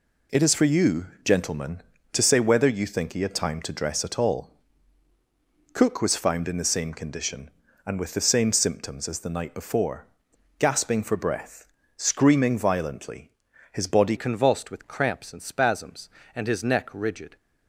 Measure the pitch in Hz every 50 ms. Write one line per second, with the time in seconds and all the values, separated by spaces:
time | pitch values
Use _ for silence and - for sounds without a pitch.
0 | _ _ _ _ _ _ - 139 160 151 - - 156 147 147 170 185 120 82 82
1 | 92 - - _ _ - 101 90 - - 82 73 69 73 87 87 - _ _ _
2 | _ _ - - 117 - 139 127 117 110 117 117 135 139 113 98 104 101 - 95
3 | 82 82 - 90 92 92 - - 87 82 78 80 - - 78 - 76 76 78 -
4 | - 92 - - 120 113 76 65 - - _ _ _ _ _ _ _ _ _ _
5 | _ _ _ _ _ _ _ _ _ _ _ _ _ _ _ - 254 240 - -
6 | 117 101 - - - 90 85 85 85 90 87 87 82 - - 92 82 80 80 -
7 | 85 76 67 82 - - - 67 71 78 _ _ _ _ _ _ _ 101 98 92
8 | 90 - - 107 - - - 120 113 110 107 - - 95 76 - - - 69 69
9 | - - 82 - - 90 82 85 85 - _ 87 - - - 117 101 78 64 60
10 | - _ _ _ _ _ _ _ _ _ _ _ - 143 131 - - - 120 110
11 | 107 - 110 92 - 85 69 65 - - - - - _ _ _ _ _ _ -
12 | - - - - 139 143 147 143 131 123 123 107 104 98 92 90 80 73 67 65
13 | - - 60 64 - _ _ _ _ _ _ - - _ - - 92 90 - 104
14 | 101 98 113 - - 127 117 101 131 135 113 - - - 92 - - - - -
15 | 139 127 90 - - - - 85 - - - - 135 120 104 - 82 - - -
16 | - _ _ - - - _ 123 110 113 117 92 107 120 127 110 - - - 101
17 | 104 110 - - 76 - - _ _ _ _ _ _